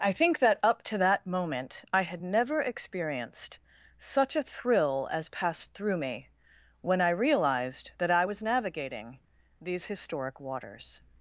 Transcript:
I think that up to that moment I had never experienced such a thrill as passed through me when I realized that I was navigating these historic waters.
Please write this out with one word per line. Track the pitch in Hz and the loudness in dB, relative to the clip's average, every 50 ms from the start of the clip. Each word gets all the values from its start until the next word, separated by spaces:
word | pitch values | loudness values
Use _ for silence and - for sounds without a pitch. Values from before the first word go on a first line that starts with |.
| 190 | 2
I | 202 190 | 0 2
think | - 330 349 330 - | 4 4 2 4 4
that | 269 226 202 - - | 4 4 4 6 4
up | 220 - - - - | 2 2 2 -2 -4
to | 220 | 0
that | 196 185 185 196 - _ | 2 4 4 4 2 _
moment | 185 180 185 180 165 139 123 135 - - - - - - | -4 -2 -2 -2 -2 -2 -4 -4 -6 -10 -12 -6 0 0
I | 190 | 0
had | 185 165 175 170 | 0 0 -6 -8
never | 180 180 196 220 240 247 302 311 | -6 0 2 2 2 2 0 -2
experienced | - - 233 - - - - 185 165 156 143 123 117 117 - - - - - - _ _ _ _ _ - _ | -2 -2 -4 -4 -6 -6 -4 -4 -4 -2 -2 -4 -6 -6 -8 -12 -12 -12 -14 -18 _ _ _ _ _ -20 _
such | _ - - - 277 269 269 - | _ -6 0 2 2 2 2 0
a | 311 | -4
thrill | 269 - - - - 247 240 196 156 143 135 135 131 - | -4 -4 -12 -6 0 2 4 4 4 4 2 -2 -2 -2
as | - 160 156 | -4 -4 -4
passed | - - - 190 175 160 - - - _ | -6 -6 -2 -2 -2 0 -2 -8 -8 _
through | - 202 214 190 | -6 -2 -2 -2
me | 170 135 131 120 117 - _ _ _ _ _ _ _ _ _ _ _ | -2 -2 -4 -6 -8 -12 _ _ _ _ _ _ _ _ _ _ _
when | - 170 185 185 | 0 0 2 4
I | 180 175 | 4 2
realized | 175 180 233 302 302 214 160 143 135 123 127 127 135 - - - - - | 2 2 2 2 4 4 4 2 2 2 0 -2 -4 -6 -8 -8 -4 -4
that | 175 170 | 2 4
I | 175 175 180 | 4 4 4
was | 196 208 208 220 | 2 -2 -4 -2
navigating | 214 240 254 220 185 - 160 139 131 135 110 107 117 131 127 _ _ _ _ _ _ _ _ | 0 0 0 0 -2 -6 -6 -8 -6 -8 -10 -12 -12 -16 -20 _ _ _ _ _ _ _ _
these | 160 175 180 180 - | -6 -4 -4 -4 -2
historic | - 208 - - - 165 143 131 135 - - | -4 -4 -6 -6 -6 -4 -4 -4 -6 -6 -8
waters. | 143 135 131 127 - 104 107 120 - - - - - _ _ _ | -8 -8 -6 -6 -8 -12 -16 -14 -12 -12 -12 -12 -16 _ _ _